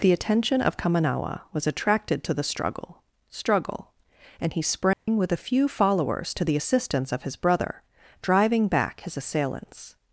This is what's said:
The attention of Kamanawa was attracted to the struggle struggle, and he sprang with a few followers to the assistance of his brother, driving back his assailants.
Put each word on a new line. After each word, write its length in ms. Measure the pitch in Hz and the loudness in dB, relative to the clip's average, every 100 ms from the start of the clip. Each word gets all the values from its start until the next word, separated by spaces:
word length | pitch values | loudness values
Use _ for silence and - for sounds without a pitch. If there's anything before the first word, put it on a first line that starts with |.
The 120 | 190 | 4
attention 500 | 175 - 220 226 262 | 4 2 0 2 0
of 140 | - - | 0 0
Kamanawa 640 | 170 170 156 127 - - - | 0 2 2 0 -4 -8 -8
was 140 | 156 151 | -4 -2
attracted 560 | - - 214 - 143 | -2 0 0 0 -4
to 100 | - | -2
the 80 | 143 | -2
struggle 600 | 143 - - - - - _ _ _ | -2 -2 -4 -6 -14 -18 _ _ _
struggle, 640 | - - 202 - - - _ _ _ - - | -6 0 0 0 -10 -14 _ _ _ -20 -6
and 100 | 165 | -4
he 120 | 170 | -2
sprang 520 | 156 - 190 196 - | -4 0 0 2 0
with 160 | 220 185 | 0 0
a 140 | 170 | -2
few 220 | - 254 277 | 0 0 0
followers 680 | - 196 196 131 - - | 2 2 2 0 -2 -4
to 120 | - | -2
the 120 | 160 | 0
assistance 560 | 147 - 254 - 135 131 | 0 2 0 2 -2 -2
of 120 | 127 | -4
his 120 | 139 | -6
brother, 480 | - 175 180 - - _ _ - _ | -2 0 2 -2 -8 _ _ -20 _
driving 480 | - 185 220 226 208 | 2 4 4 2 2
back 320 | 147 110 - | 2 0 -6
his 160 | - - | -8 -8
assailants. 800 | - 156 139 - - - - _ _ | -4 -2 -2 -4 -12 -18 -20 _ _